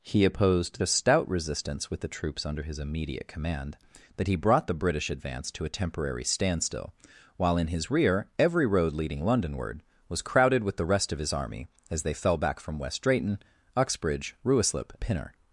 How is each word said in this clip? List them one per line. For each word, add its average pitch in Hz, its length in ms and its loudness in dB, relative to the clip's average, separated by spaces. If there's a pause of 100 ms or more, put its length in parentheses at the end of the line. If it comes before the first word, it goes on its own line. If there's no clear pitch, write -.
"He 101 220 4
opposed 92 580 2
a 92 40 2
stout 143 400 2
resistance 78 640 -4
with 78 120 -4
the - 120 -6
troops - 300 -6
under 76 200 -4
his 76 140 -8
immediate 73 500 -4
command 73 500 -6 (400)
that 92 100 0
he 98 80 4
brought 110 320 2
the 90 80 -2
British 76 340 0
advance 67 420 -6
to - 120 -6
a 78 60 -4
temporary 69 540 -4
standstill, 82 680 -2 (460)
while 87 180 4
in 85 120 2
his 80 220 -4
rear 113 380 2 (100)
every 170 280 4
road 87 260 4
leading 73 300 -4
Londonward 76 580 0 (300)
was 87 120 -4
crowded 131 420 4
with 98 120 -2
the 85 100 0
rest 95 280 2
of 73 40 -6
his 76 140 -4
army 60 360 -6 (220)
as 78 120 -2
they 76 120 -2
fell 87 220 4
back 73 240 -2
from 76 180 -8
West 69 220 -6
Drayton, 104 380 2 (360)
Uxbridge, 78 720 -2
Ruislip 117 560 2
Pinner. - 320 -2 (200)